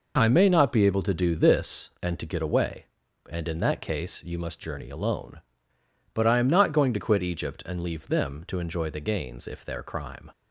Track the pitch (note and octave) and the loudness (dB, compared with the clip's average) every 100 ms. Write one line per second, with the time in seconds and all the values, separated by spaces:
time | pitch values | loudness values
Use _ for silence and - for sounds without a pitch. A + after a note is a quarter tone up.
0 | _ C#3 A2+ C#3+ G3 F3 C#3 A2+ G2+ F#2+ | _ 2 4 6 6 6 4 6 4 4
1 | F#2+ E2+ F2 E2 D#3+ F2 - - - _ | 0 2 2 4 4 4 0 -6 -8 _
2 | F2+ E2+ D#2+ E2 D#2 A#2 G2+ - _ _ | -4 -4 -4 -4 0 0 0 -6 _ _
3 | _ _ - E2+ E2 E2 A#2 - - D2+ | _ _ -8 -6 -4 0 -2 -2 -4 -4
4 | F2 - E2+ E2+ E2+ - E2 C#2+ B1 C#2+ | -4 -6 -6 -6 -6 -6 -8 -8 -10 -4
5 | G#2+ D#2 - - _ _ _ _ _ _ | -4 -4 -8 -18 _ _ _ _ _ _
6 | _ - A2 A#2+ B2 F3 F#3 D3+ C3+ G#2 | _ 0 2 4 4 4 4 2 2 0
7 | - G2+ F2+ E2+ D2+ - - F2+ E2+ D#2+ | 0 0 2 -2 -6 -8 -8 -4 -4 -6
8 | - E3 D2 C#2 F2 F#2 E2+ E2+ D#2+ D2+ | -2 -2 -2 -6 -6 -4 -2 -2 -4 -4
9 | D2 G#2 C2 B1 - C2 - B1+ - D#2+ | -4 -2 -4 -8 -10 -10 -8 -10 -6 -8
10 | C#2 - - _ _ | -8 -12 -18 _ _